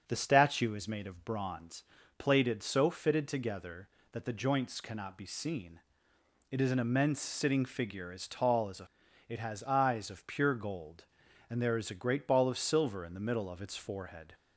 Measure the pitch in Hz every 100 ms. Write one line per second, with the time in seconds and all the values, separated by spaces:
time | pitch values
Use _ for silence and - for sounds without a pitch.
0 | - 117 - 139 143 - 117 104 101 104
1 | 98 87 85 110 95 82 82 - _ -
2 | - _ - 139 123 107 - 135 156 -
3 | 156 151 147 139 117 98 90 85 95 _
4 | _ 117 - 107 131 139 123 - - 110
5 | 98 92 98 - 151 156 85 82 _ _
6 | _ _ _ _ _ 135 131 127 117 127
7 | 147 143 - - 147 135 123 - 117 98
8 | 87 92 - - 127 117 104 95 107 _
9 | _ _ _ 113 113 104 135 135 131 117
10 | 98 95 - - 143 120 104 92 78 85
11 | _ _ _ - - 120 120 113 107 95
12 | 123 143 - 131 131 123 - 156 143 98
13 | 85 90 107 120 95 90 98 - - 98
14 | 90 85 80 - _